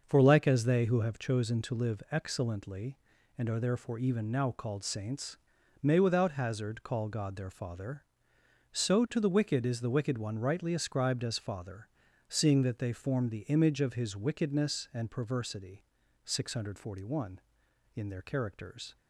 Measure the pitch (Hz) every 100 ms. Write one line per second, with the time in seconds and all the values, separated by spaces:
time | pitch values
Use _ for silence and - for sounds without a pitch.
0 | _ 143 135 147 - 127 117 123 117 120
1 | 113 107 - 127 113 117 - 113 120 104
2 | - 156 - - 117 107 98 95 120 -
3 | _ _ _ - 117 113 123 123 - 117
4 | 127 117 107 131 135 - 110 101 - 107
5 | 101 139 - - _ _ _ _ 143 165
6 | 190 180 185 139 120 107 107 113 - 120
7 | 107 110 98 98 95 - 95 87 98 147
8 | _ _ _ _ _ _ _ - - 214
9 | 240 240 208 190 208 135 120 120 120 139
10 | 147 117 107 110 123 175 170 170 - 135
11 | 127 127 120 110 - 98 87 92 - _
12 | _ _ _ - 156 139 127 117 123 113
13 | 139 127 120 110 101 151 160 139 139 120
14 | 117 101 113 - 156 143 147 - - 123
15 | 113 - 113 127 117 101 92 98 _ _
16 | _ _ - - - 120 104 98 113 95
17 | 101 151 101 92 _ _ _ _ _ -
18 | 104 95 - 143 110 - 90 123 - _